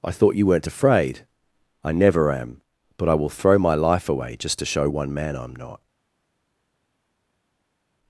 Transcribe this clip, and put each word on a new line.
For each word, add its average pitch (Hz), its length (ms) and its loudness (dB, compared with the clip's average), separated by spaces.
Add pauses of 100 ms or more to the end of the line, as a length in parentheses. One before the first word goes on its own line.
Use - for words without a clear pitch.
"I 87 80 -6
thought 98 240 4
you 101 120 2
weren't 87 200 2
afraid." 82 600 0 (580)
"I 78 100 -4
never 82 380 4
am 64 300 -8 (380)
but 85 100 0
I 80 60 4
will 73 160 -2
throw 95 260 4
my 90 160 2
life 80 360 0
away 62 280 -6
just - 220 -8
to - 60 -8
show 73 240 -2
one 71 260 -4
man 73 220 -6
I'm 62 200 -12
not." - 260 -16 (2250)